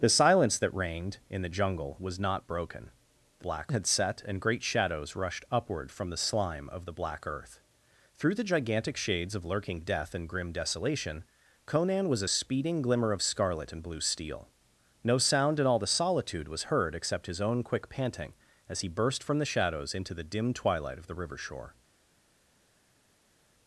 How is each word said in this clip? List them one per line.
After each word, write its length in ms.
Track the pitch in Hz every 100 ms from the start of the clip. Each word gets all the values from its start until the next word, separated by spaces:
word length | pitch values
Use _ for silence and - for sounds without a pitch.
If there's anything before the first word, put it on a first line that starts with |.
The 80 | 117
silence 480 | - 151 185 123 -
that 160 | 98
reigned 460 | 95 90 82 92 - _
in 140 | 98
the 120 | 87
jungle 400 | 90 98 87 71 71
was 200 | 92 87
not 280 | 98 95 -
broken. 420 | 85 82 - 55 - _ _ _ _
The 80 |
black 340 | 87 78 -
had 140 | 123
set 380 | 92 - 98 - -
and 120 | 98
great 220 | 113 117
shadows 540 | - 120 92 78 73 90
rushed 280 | 92 - -
upward 400 | 120 - 87 67
from 200 | - 92
the 80 | 82
slime 520 | - 113 92 76 71
of 160 | 92 90
the 60 |
black 340 | 80 82 76 -
earth. 360 | 71 - - _ _ _ _ _
Through 220 | - 151 208
the 80 |
gigantic 520 | 208 165 113 110 110 -
shades 380 | - 87 87
of 100 | 104
lurking 360 | 82 98 98 85
death 340 | 90 90 76
and 140 | 90 82
grim 240 | 90 87
desolation 720 | 85 80 80 117 151 - 78 - _ _ _ -
Conan 420 | 147 180 190 190
was 140 | 120
a 60 | 95
speeding 560 | - - 131 160 170
glimmer 320 | 123 120 113
of 80 | 98
scarlet 500 | - - 95 82 69
and 100 | 82
blue 200 | 85 78
steel. 480 | - - 78 64 - _ _ _ _ _
No 160 | 117 123
sound 420 | - 143 143 151
in 60 | 135
all 140 | 117
the 80 | 101
solitude 600 | - 175 165 - 85 73
was 140 | 78
heard 300 | - 151 85
except 320 | 80 - 92 -
his 140 | 85
own 240 | 104 120
quick 240 | 113 113 -
panting 460 | - 127 - 71 - _ _ -
as 140 | 92
he 80 | 92
burst 340 | 85 120 135
from 140 | - 147
the 80 | 147
shadows 480 | 117 90 78 73
into 200 | 95 92
the 100 | 85
dim 280 | 80 104 120
twilight 460 | 120 104 85 69 65
of 80 | 87
the 100 | 85
river 220 | 85 65
shore. 380 | - 67 57 _ _ _ _ _ _ _ _ _ _ _ _ _ _ _ _ _ _ _